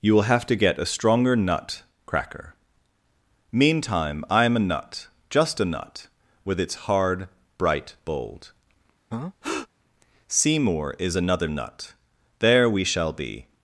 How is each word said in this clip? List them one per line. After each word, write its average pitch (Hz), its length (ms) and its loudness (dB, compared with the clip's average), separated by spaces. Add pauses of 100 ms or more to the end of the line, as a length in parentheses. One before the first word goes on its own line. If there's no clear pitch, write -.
You 107 120 4
will 104 80 6
have 117 240 0
to 123 80 2
get 95 240 2
a 82 60 -2
stronger 123 500 2
nut 92 480 -2 (240)
cracker. - 480 -6 (960)
Meantime 107 800 0
I 110 140 4
am 120 100 2
a 110 100 2
nut, - 420 -6 (220)
just 156 300 0
a 107 60 2
nut, - 420 -8 (360)
with 95 160 -2
its - 300 -6
hard 92 380 0 (320)
bright 78 340 0 (100)
bold. 65 480 -8 (1800)
Seymour 101 720 0
is 90 180 -2
another 87 320 0
nut. 69 460 -10 (460)
There 120 280 6
we 98 160 2
shall 82 280 -2
be." 55 340 -10 (160)